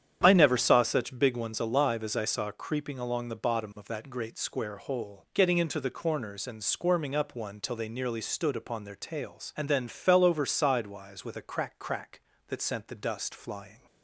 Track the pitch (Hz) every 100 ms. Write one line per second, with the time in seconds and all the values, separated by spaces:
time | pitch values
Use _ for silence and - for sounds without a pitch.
0 | _ _ 185 190 143 123 - 123 117 135
1 | - 123 135 120 113 110 113 127 143 117
2 | 107 117 107 - 107 - - 151 147 135
3 | 123 120 120 107 123 117 107 104 - 110
4 | 135 127 110 - - 131 107 101 - 127
5 | 104 101 _ - 180 175 165 151 131 -
6 | 165 151 107 101 - 110 - - 175 175
7 | 143 143 147 120 104 104 - 113 110 120
8 | 127 117 - - 156 123 - 113 101 101
9 | - 156 110 - - - 147 139 120 -
10 | - 180 180 156 135 - 143 127 101 101
11 | 98 101 120 107 - - 131 _ - 127
12 | - - _ _ _ 127 - 117 - 110
13 | 117 101 - - - 101 95 107 _ _